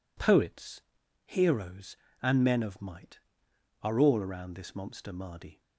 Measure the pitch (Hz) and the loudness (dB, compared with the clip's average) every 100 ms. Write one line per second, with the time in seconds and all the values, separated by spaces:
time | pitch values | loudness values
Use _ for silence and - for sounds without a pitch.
0 | _ _ - 185 85 - - - _ _ | _ _ 4 6 4 -8 -18 -20 _ _
1 | _ _ _ - 180 123 90 92 98 - | _ _ _ 2 2 2 -4 -14 -18 -20
2 | _ _ 127 131 127 123 110 - 98 87 | _ _ 0 4 4 2 -2 -6 -12 -12
3 | - - _ _ _ _ _ _ 110 113 | -20 -20 _ _ _ _ _ _ -2 4
4 | 147 113 95 90 90 90 92 98 98 - | 4 4 -2 -8 -10 -12 -12 -10 -12 -12
5 | 104 90 92 85 85 _ _ | -12 -10 -10 -12 -16 _ _